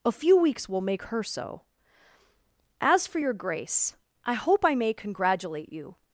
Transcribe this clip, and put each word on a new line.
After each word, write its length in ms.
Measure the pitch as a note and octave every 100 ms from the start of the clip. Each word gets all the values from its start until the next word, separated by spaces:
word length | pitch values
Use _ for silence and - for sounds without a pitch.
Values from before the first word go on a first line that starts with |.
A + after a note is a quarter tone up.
"A 80 | B3
few 240 | - D#4+
weeks 320 | F#4 E4 - -
will 140 | F#3+
make 220 | F#3+ F#3+
her 200 | - A3+
so. 380 | G#3+ - - - _ _ _ _ _ _ _ _ _ _ _ _
As 260 | B3+ F4+
for 140 | - E4
your 160 | C#4+
Grace, 640 | G#3 F3+ D#3+ A#2+ - - - _ _
I 80 | -
hope 320 | A#3+ D#4 G4+
I 100 | E4+
may 200 | C4 A3
congratulate 800 | A3 G#3 F3+ F#3 F#3 F3 D#3 -
you." 220 | D#3 C#3+ - _